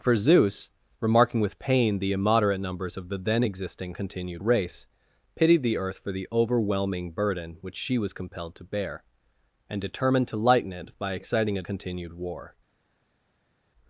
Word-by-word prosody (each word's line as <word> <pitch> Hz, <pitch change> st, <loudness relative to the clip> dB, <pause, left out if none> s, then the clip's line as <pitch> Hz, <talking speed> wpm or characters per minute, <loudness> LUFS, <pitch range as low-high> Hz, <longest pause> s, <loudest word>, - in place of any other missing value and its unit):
For 120 Hz, -1 st, +4 dB
Zeus, 110 Hz, -, +5 dB, 0.3 s
remarking 115 Hz, +1 st, +5 dB
with 105 Hz, -1 st, -2 dB
pain 120 Hz, -7 st, +2 dB
the 95 Hz, +1 st, -1 dB
immoderate 100 Hz, 0 st, +3 dB
numbers 90 Hz, -1 st, -5 dB
of 90 Hz, -2 st, -9 dB
the 100 Hz, -1 st, -4 dB
then 110 Hz, +5 st, +1 dB
existing 95 Hz, -4 st, -5 dB
continued 90 Hz, -1 st, -7 dB
race, 105 Hz, -4 st, 0 dB, 0.5 s
pitied 165 Hz, -3 st, +5 dB
the 115 Hz, -2 st, +2 dB
earth 95 Hz, 0 st, -4 dB
for 100 Hz, -, -6 dB
the 95 Hz, 0 st, -6 dB
overwhelming 100 Hz, -6 st, 0 dB
burden 85 Hz, -3 st, -3 dB
which 95 Hz, -1 st, -11 dB
she 125 Hz, +6 st, -1 dB
was 100 Hz, -4 st, -2 dB
compelled 85 Hz, -2 st, -10 dB
to -, -, -16 dB
bear, 100 Hz, +1 st, -5 dB, 0.7 s
and 100 Hz, -2 st, -5 dB
determined 130 Hz, +6 st, +1 dB
to -, -, -5 dB
lighten 120 Hz, -3 st, +4 dB
it 90 Hz, -1 st, -12 dB
by 100 Hz, -2 st, -3 dB
exciting 105 Hz, +1 st, 0 dB
a -, -, -6 dB
continued 90 Hz, -2 st, -7 dB
war. 90 Hz, 0 st, -9 dB
100 Hz, 160 wpm, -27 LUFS, 90-115 Hz, 0.7 s, Zeus